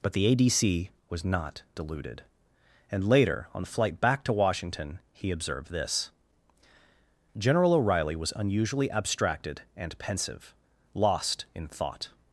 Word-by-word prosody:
But 100 -1 -2
the 100 0 +2
A 125 - +7
D 125 0 +6
C 95 -6 +3 0.2
was 85 -2 -6
not 90 -5 -3
deluded 80 -3 -9 0.7
and 100 0 -1
later, 130 +2 +5
on 90 - -6
the 90 - -6
flight 100 -3 -1
back 135 +4 +3
to 120 - 0
Washington, 90 -5 -1
he 100 - -6
observed 85 -2 -5
this - - -1 1.3
General 170 +11 +5
O'Reilly 90 - +3
was 80 0 -3
unusually 110 +7 0
abstracted 105 -3 -1 0.2
and - - -9
pensive, - - -5 0.4
lost - - +1
in 80 - -9
thought. - - -6
100 Hz, 140 wpm, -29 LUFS, 85-120 Hz, 1.3 s, A